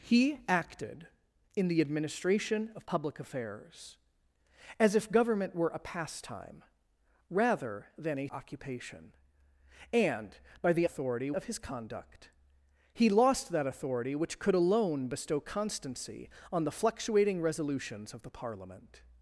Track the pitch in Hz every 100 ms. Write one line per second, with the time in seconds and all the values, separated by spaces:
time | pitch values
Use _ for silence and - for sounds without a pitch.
0 | - 233 269 285 - 180 160 - 123 143
1 | 170 _ _ _ _ - 185 165 147 151
2 | 151 - 180 208 - 220 220 214 - 170
3 | 147 - 143 139 110 107 165 - - -
4 | _ _ _ _ _ _ - - 220 208
5 | - 220 233 214 190 175 165 160 - 180
6 | 156 - - 101 82 - _ _ _ _
7 | _ _ _ 175 240 180 131 101 - -
8 | 156 139 139 139 - 147 135 123 - 85
9 | 80 _ _ _ _ _ - - - 233
10 | 190 113 104 - - - 175 170 170 -
11 | 131 120 135 147 202 220 - 127 110 107
12 | - - - _ _ _ _ _ _ -
13 | 226 202 254 262 - 170 135 - 139 123
14 | 123 147 160 - 208 185 175 220 202 143
15 | 127 135 - 147 - 208 214 208 139 120
16 | - 117 - - - 180 151 - 233 220
17 | - 208 208 185 160 156 147 139 - 107
18 | 107 120 127 - 120 101 95 92 - -
19 | - -